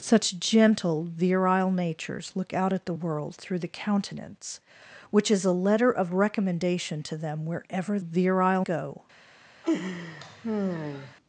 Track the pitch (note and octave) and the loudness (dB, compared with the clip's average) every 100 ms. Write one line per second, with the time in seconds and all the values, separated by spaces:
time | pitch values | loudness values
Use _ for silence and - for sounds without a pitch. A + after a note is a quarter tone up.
0 | - A3 - F3 - A3 A3 G#3+ F3 D#3 | 4 4 4 -4 2 6 6 6 0 -2
1 | E3+ E3 F3+ F#3 F#3 F#3 F#3+ F3+ F3 D#3+ | -4 0 2 4 4 4 2 0 -2 -4
2 | - - - F#3+ F#3 E3+ F#3 F#3 - E3 | -8 -10 -8 -8 -4 -2 0 -2 -4 -4
3 | E3+ D3+ D3 - - F3+ E3 - - G3+ | -2 -4 -6 -10 -6 -6 -6 -8 -2 0
4 | - - - - - - _ - - - | -2 -10 -12 -14 -16 -16 _ -20 -20 -20
5 | - G#3 G#3 G3+ F#3+ F3+ F#3+ G#3+ B3 - | 2 2 4 2 4 2 2 4 4 2
6 | F3+ F3+ G#3 A3+ F#3+ F3 F3+ F3 - D3+ | 0 2 0 2 -2 0 0 0 -2 -8
7 | - D#3 D#3+ D3+ D#3 E3+ - F#3 F3+ G#3 | -6 -6 -6 -6 -6 -6 -6 -6 -2 -4
8 | E3+ E3+ F#3 F#3 F#3 F#3+ F#3 D#3 D3 - | -2 0 2 4 4 2 0 -2 -4 -12
9 | _ - - - - - - B3+ F#3 F3 | _ -20 -20 -20 -20 -8 -2 -2 -2 -8
10 | E3 D#3 - - A3+ G#3+ G3 E3+ D3+ C#3 | -12 -14 -18 -12 -6 -2 -2 -4 -6 -10
11 | C3+ - | -14 -20